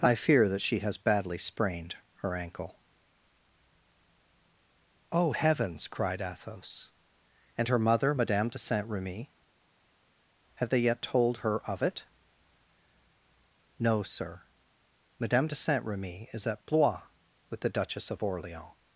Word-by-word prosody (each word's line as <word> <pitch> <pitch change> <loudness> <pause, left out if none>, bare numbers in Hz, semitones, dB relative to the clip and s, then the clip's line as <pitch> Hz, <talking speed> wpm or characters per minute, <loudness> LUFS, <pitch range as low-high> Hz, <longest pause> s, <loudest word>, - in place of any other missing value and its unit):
I 120 - +7
fear 120 -2 +6
that 95 +1 -1
she - - +3
has 100 -2 -2
badly 95 -3 +1
sprained 90 -6 -2 0.3
her 95 -2 -2
ankle." 90 -1 -9 2.3
"Oh, 170 -2 +3
heavens!" 150 - +1
cried - - -3
Athos. - - -7 0.6
"And 115 0 0
her 125 0 +4
mother, 115 +6 +3
Madame 110 -5 +1
de 120 - -7
Saint 105 0 +1
Remy, 100 +3 -7 1.2
have 125 - -2
they 130 - +4
yet 120 0 +1
told 120 -1 +2
her 110 -1 -1
of - - -5
it?" - - -1 1.7
"No, 115 -2 +3
sir, 100 - -2 0.7
Madame 130 +5 +2
de 150 - -5
Saint 135 -3 +4
Remy 95 0 -7
is 110 -1 -1
at 105 -1 -4
Blois 155 0 +3 0.5
with - - -8
the - - +1
Duchess - - -1
of - - -7
Orleans. 85 -5 -5
110 Hz, 130 wpm, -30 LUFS, 95-120 Hz, 2.3 s, I